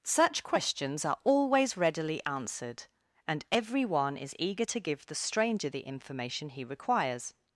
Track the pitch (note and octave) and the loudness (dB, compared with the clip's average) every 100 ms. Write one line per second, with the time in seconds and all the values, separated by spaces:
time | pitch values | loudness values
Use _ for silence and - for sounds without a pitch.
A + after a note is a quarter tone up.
0 | - - E4 - - G3+ - - C#3 D3 | 0 4 4 2 0 0 0 -2 -4 -2
1 | D#3 - B3 C#4 C#4 C4+ C4+ - E3+ D#3 | -2 0 4 4 6 4 4 4 2 2
2 | D#3 D#3+ - C#3 A#2 - A#2+ A#2+ - _ | -4 -2 -2 -4 -4 -6 -8 -10 -16 _
3 | _ _ - D3+ - G#3+ A3 C4+ B3 D#3 | _ _ -4 -4 2 0 2 0 2 2
4 | C#3 C#3 C#3 - F3+ G3 A3+ A#3 E3+ C#3+ | 0 -2 -8 -4 -4 0 -2 -2 -2 -4
5 | - D3+ - A3 A3+ A3 C#3+ C#3 - C3+ | -6 -6 -2 2 2 0 -2 -6 -8 -10
6 | - C3+ A#2+ - D3+ C3+ B2 C3+ - A#3+ | -8 -6 -6 -6 -8 -8 -10 -6 0 2
7 | C#3 B2 - - _ | 2 -2 -8 -14 _